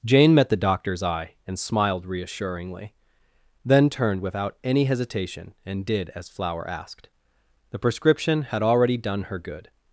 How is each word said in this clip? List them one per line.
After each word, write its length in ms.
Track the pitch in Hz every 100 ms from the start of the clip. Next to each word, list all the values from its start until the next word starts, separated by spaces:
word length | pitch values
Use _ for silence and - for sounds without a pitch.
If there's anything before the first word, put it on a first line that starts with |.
Jane 300 | 113 135 151
met 160 | 156 131
the 80 | 101
doctor's 460 | 98 92 101 90
eye 320 | 90 82 80 _
and 140 | - 95
smiled 460 | - 113 104 92
reassuringly; 880 | 90 92 87 - 95 87 90 90 104 _ _ _ _ _ _ _
then 240 | 123 139 143
turned 320 | - 113 95
without 340 | 95 98 101 _
any 220 | 127 135
hesitation 680 | 135 123 123 104 95 - 90 _
and 200 | - 98
did 240 | 95 107 85
as 140 | 87 -
Flower 380 | - 90 85 -
asked. 400 | 87 - - _ _ _ _ _ _ _
The 80 | 107
prescription 640 | 120 - 156 151 - 156
had 200 | 135 107
already 340 | 107 120 123 123
done 260 | 107 101
her 160 | 95 92
good. 300 | 82 78 - _ _